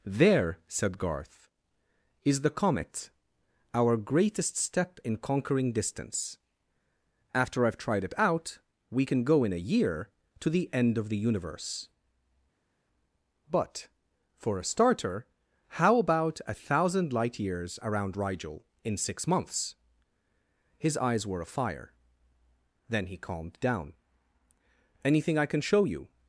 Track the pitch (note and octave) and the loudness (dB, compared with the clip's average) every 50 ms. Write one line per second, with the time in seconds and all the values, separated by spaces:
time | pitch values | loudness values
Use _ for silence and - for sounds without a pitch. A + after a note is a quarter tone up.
0 | _ G#2 G2 G#2+ D#3 G#3+ G3+ C#3+ F#2 E2 - - _ _ - - A#2 G2+ F2+ - | _ -6 2 4 6 6 6 4 2 0 -4 -8 _ _ -4 -2 -2 -2 -2 -2
1 | - F2 D#2 C#2 D#2 - - _ _ _ _ _ _ _ _ _ _ _ _ _ | -4 -2 -2 -4 -8 -12 -18 _ _ _ _ _ _ _ _ _ _ _ _ _
2 | _ _ _ _ _ C#3+ C#3 C#3 C3+ D3 - - G3+ G3 C#3 F2 C#2+ _ - - | _ _ _ _ _ 0 0 2 0 -2 0 2 0 2 2 0 -2 _ -10 -14
3 | - - _ _ _ _ _ _ _ _ _ _ _ _ - A#2+ A#2+ A#2 A#2 A2+ | -14 -14 _ _ _ _ _ _ _ _ _ _ _ _ 0 2 4 4 4 2
4 | G#2 - C3 D#3+ G#3 G#3 - - F3 - - - - - - F3+ F3+ F3+ _ - | 0 0 2 2 2 2 0 -2 -4 -4 -2 -4 -6 -2 -2 -2 -2 -2 _ -10
5 | - A#2 A2 G2+ - - C#3 C#3 C3+ - C#3 C3 C3 B2 A2 A2 G2 - - - | -6 -4 -4 -4 -2 -2 -2 -2 0 0 0 0 0 0 0 0 -2 -2 -6 -8
6 | - - - - - - - _ _ _ _ _ _ _ _ _ _ _ _ _ | -12 -8 -8 -8 -8 -8 -12 _ _ _ _ _ _ _ _ _ _ _ _ _
7 | _ _ _ _ _ _ - B2+ B2+ - - C3 A#2+ A2+ G#2 - - - A2 G2+ | _ _ _ _ _ _ 0 0 0 0 2 2 2 2 2 -2 -4 -2 0 0
8 | F#2+ F2+ - - A3 G3 E3 E3 _ - - - _ _ _ _ _ _ A2+ B2+ | -2 -2 -2 0 2 2 2 0 _ -8 -16 -16 _ _ _ _ _ _ 0 0
9 | C3+ - D3 B2+ A#2 C3 D#3+ D3 A#2+ G#2 F2+ F2 F2 A2+ F#3 A#3+ G3+ G2+ D#2+ D#2 | 0 2 2 0 4 4 4 4 4 2 0 -2 -2 0 2 2 2 2 0 -4
10 | G2+ _ _ _ _ _ _ - - E3 D#3 F#3 F3 - - B2+ B2 A#2+ A2 A2+ | -8 _ _ _ _ _ _ -4 -2 0 0 0 0 0 0 2 2 2 2 0
11 | G#2+ G#2+ A2 G2+ G#2 A#2+ A2+ F#2+ E2 E2 D#2 - - - - - - _ _ _ | -2 -2 -2 0 0 0 0 0 -2 -6 -10 -10 -10 -10 -10 -12 -12 _ _ _
12 | _ _ _ _ _ _ _ _ _ _ _ _ _ _ _ _ _ _ _ _ | _ _ _ _ _ _ _ _ _ _ _ _ _ _ _ _ _ _ _ _
13 | _ _ _ _ _ _ _ _ _ _ D#3+ E3+ A2 - _ - - _ _ _ | _ _ _ _ _ _ _ _ _ _ -2 -2 -2 -2 _ -16 -18 _ _ _
14 | _ _ _ _ _ _ _ _ - A#2 G2+ F#2 F2 - - - A3+ B3+ A#3 - | _ _ _ _ _ _ _ _ -4 -2 -2 -2 -4 -4 2 4 4 4 4 2
15 | - G2 F2 A2 - _ _ _ _ _ _ _ _ _ - - E3 G3 A#3 B3 | -2 -6 -6 -6 -10 _ _ _ _ _ _ _ _ _ -2 4 6 6 6 6
16 | G3 D#3+ D#3+ D#3+ D#3+ D#3+ D#3 - - - G#2+ - - - D3 D3+ F3 F#3 F3 F#3+ | 4 4 2 2 2 -2 -4 -6 -8 -8 -8 -8 -4 0 0 2 2 2 2 0
17 | F3+ D3 B2 A2+ A#2 A#2+ - - G#2 F#2+ F2+ F2 F2 F2 - - G#2+ A2+ G#2+ G#2 | 0 0 0 0 0 0 -2 -2 -4 -2 -2 -4 -6 -8 -10 -8 -4 -2 -2 0
18 | G2+ F#2+ F2+ G2+ G2 G2 F#2+ E2+ - D2+ D2+ - _ _ _ _ _ A#2 G#2 F#2+ | -2 -2 -2 -2 -2 -2 -2 -6 -8 -10 -12 -12 _ _ _ _ _ -6 -4 -4
19 | - - - - - D#3 F3+ E3 G2 - - - - - - _ _ _ _ _ | -4 -6 -6 -4 -2 0 0 0 0 -4 -8 -8 -8 -8 -12 _ _ _ _ _
20 | _ _ _ _ _ _ _ _ _ _ _ _ _ _ _ _ - D#3+ D3 - | _ _ _ _ _ _ _ _ _ _ _ _ _ _ _ _ -4 -2 -2 0
21 | B2+ B2 A#2 A2 G2+ G2+ F#2 F2 E2 - - C3+ B2+ G#2+ E2 B1+ - - _ _ | 0 0 0 0 -2 -2 -6 -6 -6 -6 -4 -4 -4 -4 -4 -8 -12 -16 _ _
22 | _ _ _ _ _ _ _ _ _ _ _ _ _ _ _ _ _ - A2+ G#2+ | _ _ _ _ _ _ _ _ _ _ _ _ _ _ _ _ _ -4 -2 -2
23 | F#2+ F2 F#2 F2 - - F#2 E2 D#2+ E2+ - _ - B2 B2 G2 D2 D2 - _ | -2 -4 -8 -12 -8 -8 -8 -8 -8 -10 -8 _ -2 0 0 -2 -4 -10 -16 _
24 | _ _ _ _ _ _ _ _ _ _ _ _ _ _ _ _ _ _ _ _ | _ _ _ _ _ _ _ _ _ _ _ _ _ _ _ _ _ _ _ _
25 | - C3+ D3+ D#3 D3 - D#3+ D3+ D3 - - D3+ - - - G#3 G3+ C#3 E2 C#2 | 0 2 2 2 2 2 2 2 2 2 0 -2 0 2 4 4 4 2 -2 -6
26 | - - _ _ _ | -10 -14 _ _ _